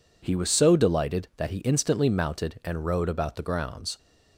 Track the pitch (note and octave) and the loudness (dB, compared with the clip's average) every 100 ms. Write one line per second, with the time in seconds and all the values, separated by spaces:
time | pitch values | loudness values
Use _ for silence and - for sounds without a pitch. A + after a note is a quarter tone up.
0 | _ _ - F2+ F2 - D3+ E3+ G#2+ D#2+ | _ _ -4 -2 0 4 6 6 4 2
1 | D2 F2+ - - D2+ F#2+ B2+ C#3+ - C#3+ | 0 -4 -6 -10 -8 -4 0 0 0 0
2 | C#3+ F#2+ D#2+ D#2+ E2 - - E2 D#2+ F2 | 2 2 -2 -2 -6 -6 -6 -4 -2 0
3 | E2+ D#2+ D2+ - E2+ F2 C2+ A#1 - - | -2 -2 -4 -6 -4 -4 -4 -8 -12 -12
4 | _ _ _ | _ _ _